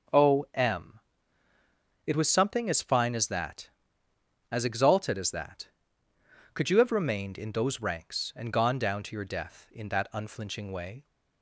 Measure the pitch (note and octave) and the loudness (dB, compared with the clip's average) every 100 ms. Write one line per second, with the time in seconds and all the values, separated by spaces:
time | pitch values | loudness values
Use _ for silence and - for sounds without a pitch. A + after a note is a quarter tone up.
0 | _ C#3+ D3 C#3 - - B2 F2+ F2 - | _ 6 8 6 0 0 0 0 -8 -20
1 | _ _ _ _ _ _ _ _ _ _ | _ _ _ _ _ _ _ _ _ _
2 | - D3+ D#3+ - G3+ A#3+ A3+ D3+ - B2+ | -2 0 2 2 2 0 -2 -2 2 2
3 | A#2+ A#2 - F#2 D#2+ - - _ _ _ | 2 0 -2 -2 -6 -10 -20 _ _ _
4 | _ _ _ _ _ B2 A#2 A2+ C3+ F#3+ | _ _ _ _ _ -4 -4 4 4 4
5 | E3 G2 F2+ E2+ D2+ - - _ _ _ | 2 -4 -4 -6 -10 -14 -20 _ _ _
6 | _ _ _ - - - C#3+ G3 A#3+ A3 | _ _ _ -20 -14 -6 2 4 4 2
7 | D#3 G2+ G2 F#2+ G#2+ G#2+ C3 C3 G#2 E2+ | 0 -2 -4 -8 -4 -2 -2 -2 -4 -4
8 | _ - - - A#2+ A2+ A#2 C3 G#2+ G2+ | _ -8 -8 -8 -2 0 2 0 -2 -4
9 | G#2 G#2+ G2 F#2 E2 - - - G#2 G2 | -6 -8 -6 -6 -8 -14 -20 -12 -4 -2
10 | G2+ A2 G#2+ - G#2 - G#2 F#2 F2 B2 | -2 -6 -8 -8 -8 -8 -8 -8 -8 -12
11 | _ _ _ _ | _ _ _ _